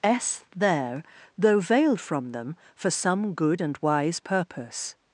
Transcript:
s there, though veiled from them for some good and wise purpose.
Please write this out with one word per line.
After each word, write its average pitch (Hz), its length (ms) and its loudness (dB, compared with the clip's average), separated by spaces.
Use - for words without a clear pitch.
s - 420 0
there, 151 480 0
though 208 220 6
veiled 247 400 4
from 131 320 -4
them 120 240 -8
for - 140 -2
some 190 460 0
good 160 260 0
and 147 220 -2
wise 151 400 0
purpose. - 760 -6